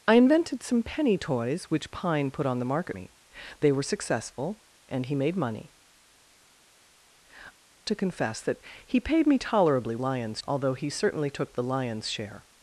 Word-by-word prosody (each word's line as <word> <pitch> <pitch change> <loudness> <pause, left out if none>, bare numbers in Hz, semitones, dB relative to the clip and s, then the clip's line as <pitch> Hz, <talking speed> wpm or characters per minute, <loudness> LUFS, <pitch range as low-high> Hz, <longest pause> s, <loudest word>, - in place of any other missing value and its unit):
I 215 - +9
invented 280 +2 +6
some 240 -2 +2
penny 230 -4 +1
toys, 135 +3 -2
which 155 -1 -2
Pine 150 -6 -1
put 150 0 -2
on 125 -1 -1
the 125 - -2
market 140 - -2
me. 95 -1 -11 0.5
They 145 -2 +5
were 140 +1 0
successful 145 - -3 0.3
and 130 -1 -3
he 145 - -2
made 145 +5 +1
money. 120 - -4 2.2
to 215 - +1
confess 190 -3 -2
that - - -3 0.2
he 255 -2 +2
paid 315 +5 +3
me 285 -3 +7
tolerably 150 - +3
lion's, 125 -3 -3
although 140 -2 0
he 145 +3 -5
certainly 150 -3 0
took 145 0 -6
the 125 - -1
lion's 125 -4 -3
share. 100 -2 -6
145 Hz, 160 wpm, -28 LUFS, 125-205 Hz, 2.2 s, I